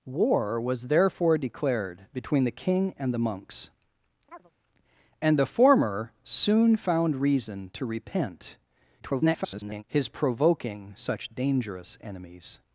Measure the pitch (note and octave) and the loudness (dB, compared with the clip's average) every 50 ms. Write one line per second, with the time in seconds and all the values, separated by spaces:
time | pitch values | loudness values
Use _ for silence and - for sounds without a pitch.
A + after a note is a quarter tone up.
0 | _ C3+ B2+ D3+ G#3 C#4 A3+ C#3 A2 G2+ A2+ A#2 A#2 B2 B2+ A#2 A#2 B2 D3 E3 | _ -8 -2 0 2 2 2 0 0 -2 -4 -2 -2 -2 -4 -4 -2 2 4 4
1 | F#3+ F#3 - - F3 E3 D#3+ D#3 C#3+ A#2+ - - - C#3 B2 A2+ G2+ F#2 F2+ F2+ | 4 2 2 2 2 2 2 2 0 -6 -6 -2 -2 0 0 0 -2 -6 -10 -14
2 | G2 _ _ C3 - - D3+ C#3 C3 B2 - - - F#3 F#3 F#3 F#3+ F#3+ - - | -20 _ _ -10 -4 0 2 2 2 0 -2 -2 -2 0 0 0 0 -2 -4 -4
3 | C#3 B2+ A#2+ A#2 A#2 A2+ G2+ F#2+ - - - - - - _ _ _ _ _ _ | -4 -4 -2 -2 -2 -2 -4 -6 -12 -14 -14 -14 -14 -14 _ _ _ _ _ _
4 | _ _ _ _ _ _ E4 F4 F3+ E3+ _ _ _ _ _ _ _ _ _ _ | _ _ _ _ _ _ -20 -20 _ _ _ _ _ _ _ _ _ _ _ _
5 | _ _ _ _ - D#3 D#3 C#3+ C3+ - - - B3 C#4 C4+ F#3+ B2 G#2+ G2 G2+ | _ _ _ _ 2 2 4 4 2 0 4 4 6 6 8 6 4 0 -2 -4
6 | A2+ A#2 _ _ _ - - - - G#3 G#3+ A3 A#3 A3+ A3 G#3+ - F#3+ E3 D#3+ | -6 -8 _ _ _ -6 -4 0 2 4 4 6 6 4 4 2 2 0 0 2
7 | E3 D#3+ C#3+ C3 C#3 C#3+ C#3+ C3 A2 - G2+ G2 G2 F#2 - - C#3 A2+ A2+ A2+ | 2 0 0 2 2 2 2 2 0 -4 -8 -10 -10 -12 -8 -8 -6 -4 -4 -6
8 | _ - - F#3+ C#3+ G2+ F2 _ - - - _ _ _ _ _ _ _ _ _ | _ -4 -4 -4 -4 -4 -6 _ -16 -18 -18 _ _ _ _ _ _ _ _ _
9 | - - C#3+ B2+ D3+ D#3+ E3 - - - - G#2 G#2 G#2 G#2+ G#2 G#2+ _ - D3 | -6 -4 -2 2 2 2 2 0 -4 -8 -8 -10 -8 -8 -10 -10 -10 _ -2 -2
10 | C3+ - - - D#3 C#3 A#2+ A#2 C#3+ E3 E3+ _ - A#2 G#2 G#2 G2+ G2+ G2+ - | -2 -2 -4 -2 -2 -2 0 2 2 2 2 _ -2 -8 -8 -8 -12 -14 -14 -8
11 | - - A2+ G#2 - - - - C3 C#3 C#3 C3 A2+ G#2+ F#2+ F2+ F2 - - - | -4 -4 -4 -4 -6 -12 -6 -2 0 2 2 2 0 -2 -8 -8 -10 -12 -14 -12
12 | - A2+ G2 F2+ F2+ E2+ F2 F2+ - - - - _ _ | -12 -12 -12 -10 -12 -14 -14 -10 -8 -8 -8 -8 _ _